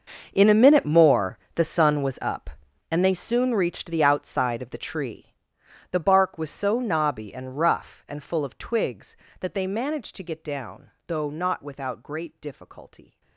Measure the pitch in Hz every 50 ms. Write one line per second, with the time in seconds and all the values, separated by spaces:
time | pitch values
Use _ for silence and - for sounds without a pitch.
0 | _ - - - - - _ - 202 214 208 214 233 277 302 277 - - 156 170
1 | 165 151 127 110 98 92 90 _ _ _ _ - 165 - - - 160 151 147 147
2 | 139 135 127 - - 117 - - _ - - - _ _ _ _ _ _ 170 170
3 | 185 190 185 - - - 233 240 254 254 240 202 180 175 - - - - 165 160
4 | 147 143 147 143 - - - 147 127 123 120 117 127 123 - 120 - - - 160
5 | 143 120 90 - _ _ _ _ _ _ _ _ _ _ - - _ _ - 180
6 | 151 196 190 190 190 185 - - 160 151 - - - 202 214 247 254 220 170 156
7 | 156 147 131 117 110 107 - 131 131 131 127 143 165 170 131 - - - - _
8 | _ - 143 147 - - - 160 143 131 - _ - - 233 226 185 135 117 -
9 | - - - _ _ _ _ _ - 180 _ 196 190 190 196 220 254 285 311 294
10 | 208 - - - 175 160 160 - _ 151 143 139 120 98 98 120 - 101 _ _
11 | _ - 165 156 151 147 147 160 180 185 180 - - 143 135 - 135 131 117 98
12 | 123 - 143 160 175 - _ _ - 147 135 _ 90 _ - - 69 - - -
13 | - _ _ _ _ _ _